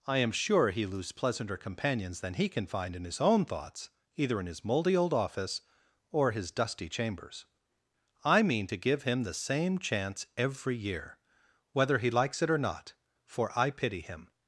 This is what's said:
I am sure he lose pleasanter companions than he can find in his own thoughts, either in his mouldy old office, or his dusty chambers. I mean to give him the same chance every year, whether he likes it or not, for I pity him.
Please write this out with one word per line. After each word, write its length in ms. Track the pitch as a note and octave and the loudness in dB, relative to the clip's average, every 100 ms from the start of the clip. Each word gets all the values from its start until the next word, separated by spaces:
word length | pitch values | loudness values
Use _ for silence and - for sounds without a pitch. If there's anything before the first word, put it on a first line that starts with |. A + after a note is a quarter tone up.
| - | 2
I 100 | C3+ | 2
am 140 | A#2 | 2
sure 400 | - - G3+ A#2 | 0 2 4 4
he 140 | G2 | 2
lose 260 | G2+ F#2+ F2+ | -2 -4 -8
pleasanter 460 | - C3 A#2 A2 F#2+ | -2 -2 -2 -6 -6
companions 640 | G2+ F2+ C#3+ B2 F#2 F2 | -6 -2 0 0 -4 -6
than 120 | F#2+ | -6
he 160 | A2+ G3 | -2 0
can 160 | - | -2
find 300 | G2 G2+ F2+ | -4 -4 -4
in 100 | F2+ | -6
his 160 | F2 - | -8 2
own 240 | D#3+ A3 | 4 4
thoughts, 440 | F3 D#2 D2 - - _ _ | 2 -4 -8 -14 -16 _ _
either 240 | - C#3 A2 | -4 0 0
in 80 | F2+ | -2
his 180 | D#2+ | -6
mouldy 320 | G#2 C3+ F3 F#3 | 0 2 4 2
old 160 | F3 | 4
office, 480 | C3+ F#2+ - F#2+ - _ _ _ _ _ | 2 0 -2 -4 -6 _ _ _ _ _
or 200 | D#3 C3+ | 2 2
his 200 | G#2+ F2 | 2 -4
dusty 380 | - A2+ - E2+ | -2 -2 -2 -8
chambers. 560 | - A2+ F#2 C#2+ - - _ _ _ _ _ _ _ | -4 -2 -4 -10 -16 -18 _ _ _ _ _ _ _
I 200 | D3 F#3+ | 4 6
mean 240 | G#3 A2+ G2 | 6 2 0
to 100 | G2+ | 0
give 280 | B2 C#3 | 2 2
him 200 | C3 B2 | 0 0
the 100 | G#2+ | -2
same 440 | - - C#3 F3+ F#3 | -4 -2 0 0 -2
chance 480 | - G#2+ G2 G2 - - | -2 -2 -2 -6 -10 -2
every 400 | C3 C3+ C3 A#2+ | -2 -2 -4 -2
year, 420 | G2+ F2 - - _ _ _ _ _ | -2 -4 -8 -18 _ _ _ _ _
whether 260 | C#3 C3+ C3+ | 2 4 4
he 120 | A#2+ | 2
likes 320 | A#2 C#3 - | 2 2 0
it 80 | D#3+ | 0
or 80 | D#3 | 2
not, 360 | A#2 E2 - _ _ _ | 0 -4 -12 _ _ _
for 280 | _ - A2 - | _ -4 -2 2
I 120 | C3 | 0
pity 320 | - B2 F#2+ | 0 -4 -4
him. 300 | - E2 F2 _ | -10 -14 -16 _